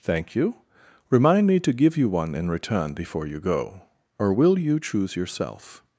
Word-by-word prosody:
"Thank 80 0 -3
you. - - 0 0.6
Remind 160 +11 +6
me 190 -2 +4
to 165 -4 +1
give 155 +6 +3
you 135 -7 +2
one 80 -4 -3
in 85 +4 -4
return 85 -2 -3
before 85 -2 -7
you 75 +1 -9
go, - - -4 0.4
or 100 -2 +1
will 175 - +5
you 155 -3 0
choose 100 - -4
yourself?" 90 0 -8
100 Hz, 180 wpm, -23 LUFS, -, 0.6 s, Remind